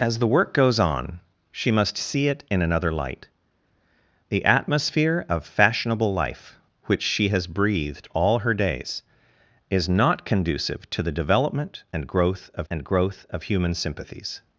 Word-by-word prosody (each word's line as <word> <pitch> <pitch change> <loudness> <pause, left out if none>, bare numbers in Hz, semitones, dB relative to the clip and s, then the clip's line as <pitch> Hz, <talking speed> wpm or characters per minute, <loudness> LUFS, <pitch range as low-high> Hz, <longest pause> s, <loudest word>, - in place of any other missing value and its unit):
As 115 -2 +1
the 115 0 +1
work - - +4
goes 130 -5 +4
on, 85 - 0 0.3
she 120 - 0
must 105 -4 +2
see 140 0 0
it 140 0 -1
in 95 -3 +1
another 85 0 +1
light. 70 -5 -6 1.0
The - - 0
atmosphere 155 +3 +3
of 85 -3 -2
fashionable 110 0 +3
life, 95 - -4 0.3
which - - 0
she 105 -1 +2
has 95 -3 0
breathed 85 -5 -2
all 100 +8 +3
her 115 0 +1
days, 100 -3 -2 0.7
is 95 -3 +1
not 95 +4 +3
conducive 90 -6 -2
to - - -3
the - - -2
development - - 0
and - - -5
growth 90 +1 0
of 85 -3 -7
and 80 -4 -5
growth 95 0 -1
of 85 -3 -7
human 90 -4 0
sympathies. 85 -3 -7
95 Hz, 155 wpm, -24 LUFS, 85-115 Hz, 1.0 s, work